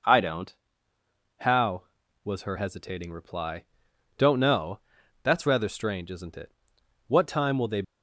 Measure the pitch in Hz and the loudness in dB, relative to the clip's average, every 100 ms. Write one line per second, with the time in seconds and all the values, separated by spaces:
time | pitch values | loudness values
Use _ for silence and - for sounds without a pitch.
0 | - 123 87 82 98 _ _ _ _ _ | 6 4 4 -6 -10 _ _ _ _ _
1 | _ _ _ _ 127 127 113 90 _ _ | _ _ _ _ 2 2 2 -4 _ _
2 | _ _ 104 95 - 95 101 90 - 90 | _ _ -8 -6 -6 -4 -6 -6 -10 -10
3 | 87 85 - 87 80 82 _ _ _ _ | -8 -12 -10 -6 -6 -8 _ _ _ _
4 | _ - 139 131 131 117 80 101 _ _ | _ 2 4 4 2 2 -2 -12 _ _
5 | _ _ - 165 147 127 107 - 110 95 | _ _ 0 0 2 0 0 -4 -6 -6
6 | 85 90 87 - - _ _ _ _ _ | -8 -10 -10 -12 -16 _ _ _ _ _
7 | _ 143 165 156 143 135 117 107 98 _ | _ 2 2 0 0 0 0 -2 -6 _